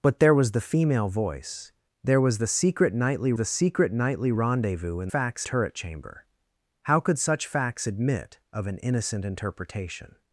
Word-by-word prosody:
But 140 - +3
there 155 -1 +9
was 135 -6 +4
the 120 - 0
female 135 -5 +1
voice, 95 -8 -5 0.3
there 135 0 +5
was 130 -5 +2
the 115 0 -1
secret 180 - +3
nightly 125 +1 0
the 115 -1 -1
secret 180 - +2
nightly 125 +1 0
rendezvous 105 -7 -1
in 95 0 -6
facts 120 +3 -2
turret 120 -5 -2
chamber 80 -7 -11 0.6
how 150 +2 +4
could 170 -3 0
such 155 +4 +1
facts 125 -5 -2
admit 115 +2 -3
of 105 -2 -6
an 100 -2 -7
innocent 115 -4 -2
interpretation. 95 -2 -8
120 Hz, 165 wpm, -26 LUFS, 100-135 Hz, 0.6 s, there